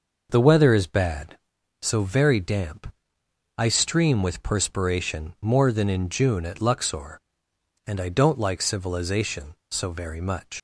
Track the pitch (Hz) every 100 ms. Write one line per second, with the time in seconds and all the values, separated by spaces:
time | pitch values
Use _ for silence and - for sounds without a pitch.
0 | _ _ _ 120 131 156 147 110 90 101
1 | 87 76 - - _ _ _ _ - 113
2 | 95 127 147 117 90 101 82 - - _
3 | _ _ _ _ _ - 117 - - 165
4 | 165 113 92 - - 104 - 101 92 90
5 | - 80 80 - 107 127 135 110 101 92
6 | 92 - 131 95 85 85 110 123 - 78
7 | 73 - _ _ _ _ _ _ - 101
8 | 92 90 147 127 101 90 - 104 92 87
9 | 87 101 107 - 73 - _ - 95 82
10 | 85 80 92 90 - -